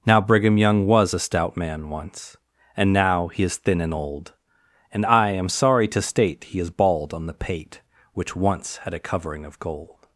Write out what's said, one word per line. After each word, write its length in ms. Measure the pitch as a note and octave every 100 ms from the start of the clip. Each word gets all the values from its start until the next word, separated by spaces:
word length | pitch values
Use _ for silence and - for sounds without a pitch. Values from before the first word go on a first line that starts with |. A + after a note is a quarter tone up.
Now, 140 | - A2
Brigham 380 | G2+ A2 G#2+ G#2+
Young 300 | G#2 G#2 G2
was 260 | A2 F#2
a 80 | F2+
stout 380 | - F2 E2 -
man 320 | E2 D#2 D2+
once, 480 | D#2 D#2 - - _ _ _ _ -
And 180 | G2
now 340 | G2 F#2+ F2+ F2
he 160 | -
is 140 | F2+ -
thin 240 | - F2
and 120 | E2
old; 400 | D#2 D2 C#2+ - _ _ _ _ _ _
And 140 | G#2 G#2
I 260 | A#2 G#2
am 180 | F#2+ F#2
sorry 380 | - C3+ B2+ G#2+
to 120 | G#2+
state 440 | - - G2+ D2 -
he 140 | F#2
is 100 | E2+
bald 460 | - G2 E2 D2
on 120 | E2
the 80 | E2
pate, 480 | - - F2 - - _ _ _
Which 220 | - F2
once 420 | F2 G2 F2+ - -
had 160 | -
a 60 | E2+
covering 440 | - F#2+ D#2+ D2+
of 160 | D2+ -
gold. 380 | E2+ D2+ E2 _ _